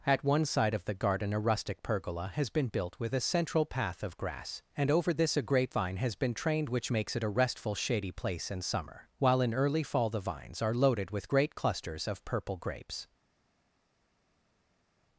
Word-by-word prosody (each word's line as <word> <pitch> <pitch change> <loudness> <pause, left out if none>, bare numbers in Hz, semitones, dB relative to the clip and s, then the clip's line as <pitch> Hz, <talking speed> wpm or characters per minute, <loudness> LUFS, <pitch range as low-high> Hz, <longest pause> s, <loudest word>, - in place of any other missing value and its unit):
At 140 -2 +4
one 145 +3 +4
side 110 -7 +2
of 100 -5 -2
the 105 - -2
garden 100 +1 0
a 105 - +1
rustic 110 0 0
pergola 95 -3 -3
has 145 -5 0
been 140 +1 0
built 90 -4 -4
with 115 +1 -3
a 130 - +2
central 165 0 +2
path - - -3
of - - -6
grass, - - -6
and 145 0 +1
over 170 +3 +4
this 160 -1 +2
a 145 - +3
grapevine 125 -7 +1
has 115 +1 -1
been 120 +5 0
trained 155 +4 0
which 125 0 -1
makes 110 -1 0
it 115 - -1
a - - +1
restful, 115 -2 +1
shady 100 -2 -1
place 85 -3 -4
in 95 -2 -5
summer, 90 - -4
while 130 -1 +5
in 120 -2 +2
early 145 +4 +2
fall 120 -5 +1
the 110 -1 -3
vines 90 - -6
are 110 +1 +2
loaded 120 -8 +3
with 105 -1 -5
great 140 +2 +3
clusters 80 0 -2
of - - -5
purple - - -3
grapes. - - -7
115 Hz, 195 wpm, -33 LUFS, 100-140 Hz, -, while